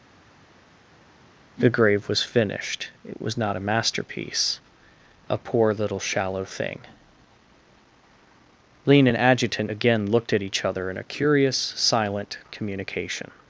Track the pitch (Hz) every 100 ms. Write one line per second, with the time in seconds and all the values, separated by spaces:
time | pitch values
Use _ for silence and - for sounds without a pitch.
0 | _ 92 _ - - - _ _ _ -
1 | - - - _ - - 123 117 110 101
2 | - 104 - 120 101 98 - - - -
3 | - - - 113 104 95 101 113 - -
4 | - - - - - - _ _ - _
5 | _ _ - 117 - 120 110 107 104 95
6 | - 110 95 95 95 - - - - -
7 | _ _ _ _ _ _ _ _ _ _
8 | _ _ _ _ _ _ _ _ - 143
9 | 131 117 123 127 117 - 107 104 120 117
10 | 101 117 117 107 98 - 98 92 92 95
11 | 104 - 147 143 135 127 - - - 120
12 | 104 101 101 - - - 107 98 95 95
13 | 87 - - -